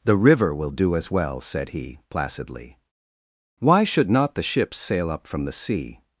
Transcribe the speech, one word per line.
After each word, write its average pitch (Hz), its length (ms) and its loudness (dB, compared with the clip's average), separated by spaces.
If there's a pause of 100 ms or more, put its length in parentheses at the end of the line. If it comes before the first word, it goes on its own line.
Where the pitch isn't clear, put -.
The 107 140 4
river 110 360 6
will 73 180 -4
do 87 240 2
as 82 140 -4
well," 73 320 -2
said - 280 -8
he, 65 300 -10 (100)
placidly." 62 680 -8 (800)
Why 175 240 4
should 143 260 2
not 135 260 4
the 87 80 -4
ships - 340 -2
sail 87 320 -2
up 78 160 -6
from 73 200 -6
the 69 60 -4
sea?" 67 500 -6 (200)